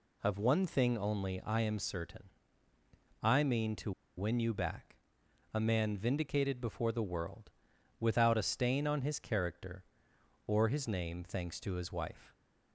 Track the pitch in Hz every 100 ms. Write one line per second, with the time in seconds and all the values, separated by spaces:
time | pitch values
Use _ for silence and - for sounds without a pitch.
0 | _ _ 107 98 110 160 190 - 123 117
1 | 101 107 98 92 - 113 110 107 - 92
2 | 82 - - _ _ _ _ _ _ -
3 | _ _ 113 131 147 120 110 107 107 95
4 | _ - 104 120 117 104 85 - - -
5 | _ _ _ _ _ 110 110 113 110 101
6 | 113 143 151 147 139 123 120 - 117 113
7 | 98 87 85 - - _ _ _ _ _
8 | 113 117 117 110 - - 123 135 147 147
9 | 131 151 - 104 87 - 85 85 - _
10 | _ _ _ _ - 107 110 143 131 95
11 | 85 87 90 95 87 - 98 90 87 87
12 | 80 - - _ _ _ _